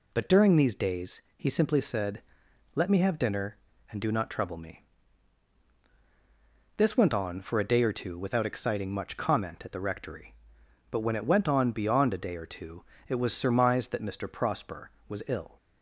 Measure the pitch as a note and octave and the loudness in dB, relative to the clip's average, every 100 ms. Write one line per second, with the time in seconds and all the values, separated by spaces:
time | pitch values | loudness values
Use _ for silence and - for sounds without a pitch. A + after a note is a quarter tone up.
0 | _ - - F#3+ G#3 D#3+ C3+ G#2 G2 F2+ | _ -6 4 6 8 6 4 2 -2 -2
1 | F2+ - _ _ C#3 - D3+ D3 - A2+ | -8 -12 _ _ -2 0 2 2 0 -4
2 | G#2 G2+ _ _ _ _ _ - F3+ G3 | -4 -6 _ _ _ _ _ -2 2 4
3 | F#3+ D#3 A#2 G2+ G2+ - _ _ _ G#2+ | 2 2 0 0 -4 -8 _ _ _ -4
4 | G#2+ A2 A2+ - F#2 E2 D#2+ - _ _ | -2 -2 -2 -4 -4 -6 -12 -18 _ _
5 | _ _ _ _ _ _ _ _ _ _ | _ _ _ _ _ _ _ _ _ _
6 | _ _ _ _ _ _ _ - A3 - | _ _ _ _ _ _ _ 0 2 4
7 | G3 G#2+ F#2+ F2+ - A2+ G2 A#2+ A#2 G2 | 4 2 -2 -6 -2 0 2 2 2 -2
8 | G2 F2 F#2+ A#2+ G#2+ - A#2+ G#2 F#2+ G2 | -8 -6 -2 -2 -2 -2 -2 -2 -2 -4
9 | F#2+ - - C#3 F2+ D#2+ - F#2 G2 F#2 | -6 -6 0 0 0 -10 -10 -6 -4 -6
10 | - - - - - - _ _ _ A#2 | -10 -16 -18 -20 -20 -20 _ _ _ -2
11 | A2 A2 A2 G3 F#3+ C#3 B2 A2 G#2 B2+ | -2 -2 2 2 2 2 2 0 0 2
12 | C3+ F#2 F#2 F2 E2 - E2 E2+ - - | 2 -2 -6 -8 -10 -12 -12 -14 -20 -20
13 | _ B2+ B2 - C3+ A#2+ B2 B2+ - A#2 | _ -2 0 2 2 4 4 2 -2 -4
14 | G#2+ - - - A2+ G2 - D2+ D2 _ | -6 -6 -10 -2 -2 -2 -8 -14 -14 _
15 | _ G#2 - A2+ - - _ _ | _ -10 -4 -4 -6 -20 _ _